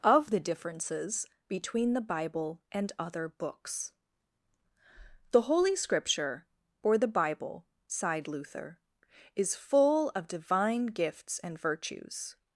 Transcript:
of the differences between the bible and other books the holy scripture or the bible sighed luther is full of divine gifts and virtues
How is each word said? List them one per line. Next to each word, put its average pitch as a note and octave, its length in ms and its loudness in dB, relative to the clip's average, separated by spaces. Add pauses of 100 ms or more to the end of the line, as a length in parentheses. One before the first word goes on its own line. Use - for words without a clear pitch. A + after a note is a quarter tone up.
of D4 280 6
the G#3 100 2
differences E3 840 -6 (240)
between A#3 440 0
the B3+ 60 2
bible D#3+ 640 -4 (100)
and G3+ 260 -4
other E3 300 -6
books - 640 -8 (1400)
the A#3 100 10
holy F4 340 2
scripture D3+ 720 -2 (340)
or A3 160 4
the A3+ 120 2
bible D#3+ 560 -2 (220)
sighed D#3+ 400 -4
luther D3 520 -10 (560)
is G3 200 0
full C#4+ 600 4
of F3 120 -4
divine G#3 600 0
gifts F3 520 -4
and E3+ 200 -8
virtues - 760 -6 (180)